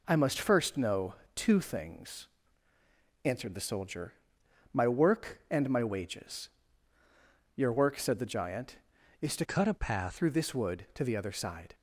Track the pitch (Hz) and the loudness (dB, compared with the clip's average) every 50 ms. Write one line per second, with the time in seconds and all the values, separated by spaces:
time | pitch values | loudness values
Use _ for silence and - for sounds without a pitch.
0 | _ - 170 156 143 131 - - - - 208 175 - - - 143 127 107 101 98 | _ 2 4 4 4 2 0 -2 4 6 6 6 6 2 -2 0 2 2 2 0
1 | 92 92 - - - _ _ - - - 214 190 - - - 95 78 82 - - | 0 -4 -8 -12 -20 _ _ -2 4 4 4 4 4 0 -6 -6 -6 -8 -12 -14
2 | - - - - - _ _ _ _ _ _ _ _ _ _ _ _ _ _ _ | -14 -16 -16 -16 -16 _ _ _ _ _ _ _ _ _ _ _ _ _ _ _
3 | _ _ _ _ _ 143 123 - - 107 90 98 - - 113 98 95 95 - 90 | _ _ _ _ _ -2 -2 -2 -6 -8 -8 -8 -6 -4 -4 -4 -4 -6 -8 -10
4 | 85 - - _ _ _ _ _ _ _ _ _ _ _ - 131 120 120 123 127 | -10 -10 -12 _ _ _ _ _ _ _ _ _ _ _ 0 2 2 4 4 6
5 | 156 180 220 220 - - - - _ _ - 147 139 131 131 120 117 110 101 95 | 6 6 6 2 -2 -14 -16 -16 _ _ 0 0 2 2 2 0 2 0 -2 -2
6 | 87 82 - - - - - - - - _ _ _ _ _ _ _ _ _ _ | -4 -6 -10 -14 -14 -14 -14 -14 -14 -16 _ _ _ _ _ _ _ _ _ _
7 | _ _ _ _ _ _ _ _ _ _ _ - 135 123 113 131 139 143 139 - | _ _ _ _ _ _ _ _ _ _ _ 0 0 2 4 4 2 2 2 -2
8 | - - 123 101 127 101 - 110 90 87 90 113 131 - - - _ _ _ _ | -2 -2 0 0 -2 -4 -2 -4 -4 -4 -6 -8 -8 -10 -16 -20 _ _ _ _
9 | _ _ _ _ - 147 - - 160 - - 170 196 214 196 - - - 113 98 | _ _ _ _ -6 -6 -2 -4 -4 -2 0 0 2 0 0 -2 -2 -2 -2 -2
10 | 90 90 - - 175 160 131 160 156 - - 131 110 90 90 90 104 - _ - | -2 -4 -4 0 0 2 2 0 -2 0 -2 -2 0 0 -2 -4 -8 -16 _ -4
11 | 147 123 113 104 95 104 - - - 98 85 82 80 - - _ | -2 -2 -2 -2 -4 -6 -6 -6 -6 -6 -6 -8 -16 -18 -20 _